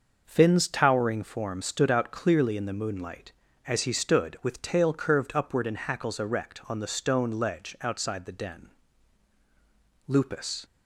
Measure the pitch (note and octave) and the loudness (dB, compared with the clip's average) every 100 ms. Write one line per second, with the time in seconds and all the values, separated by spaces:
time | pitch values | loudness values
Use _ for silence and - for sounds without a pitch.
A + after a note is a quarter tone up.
0 | _ _ _ - E3+ F3 - - C#3+ C3 | _ _ _ 6 6 6 2 4 4 4
1 | A#2+ A2 G2 - G2+ F#2 - - C3+ A#2+ | 2 -2 -6 -6 -6 -6 -8 0 2 2
2 | - - F3 E3 B2 G#2 G2+ G2 A2 G2 | 0 -2 2 4 2 0 -4 -4 -6 -6
3 | F2 E2 - _ _ _ - B2 B2+ A2+ | -8 -12 -18 _ _ _ -4 -2 0 -4
4 | - D3+ D#2+ - B2 - - F3 E3 D3+ | 4 2 2 -4 -6 -6 -2 2 2 0
5 | - D3 B2 D3+ - C3 A#2 G#2+ - B2+ | 2 2 2 -4 -2 -2 -2 -4 -6 -6
6 | A#2 G#2 G#2+ A2+ - - - A2 G#2 - | -6 -6 -2 -2 -4 -18 -8 -6 -4 -4
7 | - C3 A#2+ A2 A2+ E2 - - A#2+ A2 | 0 0 0 -2 -2 -4 -14 -6 -6 -4
8 | - F#2+ F2+ F#2 G2 E2 - _ _ _ | -4 -6 -10 -10 -10 -10 -20 _ _ _
9 | _ _ _ _ _ _ _ _ _ _ | _ _ _ _ _ _ _ _ _ _
10 | - C#3 B2+ - - - - _ | 0 2 2 -6 -10 -10 -14 _